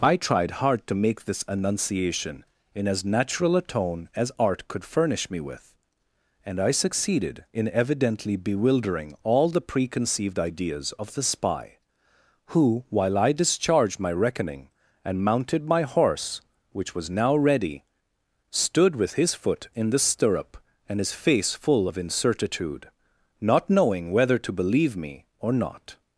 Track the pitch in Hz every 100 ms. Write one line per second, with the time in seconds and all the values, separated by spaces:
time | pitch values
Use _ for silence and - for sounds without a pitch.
0 | 131 180 - 101 87 85 135 123 - 98
1 | 107 110 - 98 - 98 98 101 - 95
2 | 90 85 80 69 - _ _ 104 101 95
3 | 101 110 127 - 175 180 - 117 90 85
4 | 85 - 123 - 110 90 - - - -
5 | 165 - - 87 69 64 - _ _ _
6 | _ _ _ _ - 92 101 139 - -
7 | - 170 82 60 - 113 110 110 123 147
8 | 123 110 104 98 92 98 120 131 104 85
9 | 76 71 113 123 165 170 - 139 127 131
10 | 117 - 98 95 85 80 87 73 71 -
11 | 104 - 127 - 98 73 53 _ _ _
12 | _ _ _ _ - 170 135 113 - 107
13 | 95 98 117 151 170 - - 160 107 -
14 | 92 85 117 - 85 69 67 _ _ _
15 | - 92 101 120 127 160 151 165 143 -
16 | 131 73 - - _ _ _ 98 92 90
17 | 80 95 120 147 143 139 90 71 _ _
18 | _ _ _ _ _ - - - 185 139
19 | 98 - 175 - 104 85 - 113 110 135
20 | - - 117 85 - - _ _ - 101
21 | 98 - - 123 - - - 131 90 85
22 | 85 - 127 107 101 - 85 67 - _
23 | _ _ _ _ 107 143 - 196 143 92
24 | 85 101 127 123 - 95 92 127 160 95
25 | 73 69 _ _ 107 127 87 - - -
26 | _